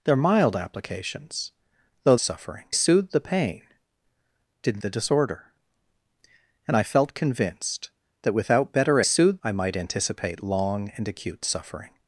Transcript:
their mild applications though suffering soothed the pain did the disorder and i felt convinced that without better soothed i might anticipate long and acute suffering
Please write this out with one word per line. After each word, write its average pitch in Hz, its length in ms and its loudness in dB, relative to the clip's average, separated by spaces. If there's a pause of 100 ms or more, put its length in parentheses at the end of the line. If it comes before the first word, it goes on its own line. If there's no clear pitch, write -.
their 147 120 4
mild 156 400 4
applications - 960 -8 (520)
though 135 160 8
suffering - 520 -8
soothed 185 400 2
the 151 80 2
pain 147 420 -4 (1000)
did 104 200 -2
the 101 100 -6
disorder 120 640 -2 (1120)
and 117 100 2
i 107 60 4
felt 139 320 0
convinced - 760 -4 (320)
that 107 120 0
without 123 380 2
better 139 300 4
soothed 185 420 2
i 110 80 -2
might 95 260 -2
anticipate 90 680 -4
long 98 540 -2
and 107 100 -4
acute - 380 -10
suffering - 460 -8 (160)